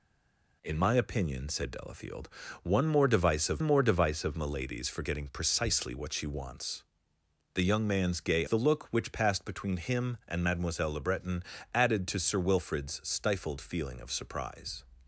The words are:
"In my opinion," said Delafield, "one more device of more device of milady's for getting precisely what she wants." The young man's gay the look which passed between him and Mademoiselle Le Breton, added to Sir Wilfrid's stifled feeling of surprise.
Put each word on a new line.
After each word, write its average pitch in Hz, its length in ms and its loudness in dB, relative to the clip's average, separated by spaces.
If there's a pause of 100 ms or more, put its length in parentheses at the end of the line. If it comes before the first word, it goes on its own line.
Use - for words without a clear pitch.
(600)
"In 80 140 -4
my 95 180 4
opinion," 76 540 0
said 69 220 -4
Delafield, - 580 -10 (360)
"one 107 220 4
more 147 220 6
device 85 400 4
of 78 140 0
more 147 220 4
device 85 400 4
of 78 140 -2
milady's 67 500 -4
for - 160 -6
getting 76 240 -4
precisely - 680 -2
what 69 200 -6
she - 140 -4
wants." 69 580 -8 (680)
The 92 100 2
young 107 240 2
man's 92 320 2
gay 82 280 2
the 113 100 4
look 151 320 0
which 113 220 0
passed 104 320 0
between 98 320 -2
him 123 400 -2 (100)
and 87 160 -2
Mademoiselle 85 480 0
Le 76 100 -4
Breton, 90 440 -2 (280)
added 113 360 2
to 101 100 -2
Sir 98 200 0
Wilfrid's 85 680 0
stifled 87 540 -2
feeling 67 400 -6
of 58 100 -12
surprise. - 720 -8 (240)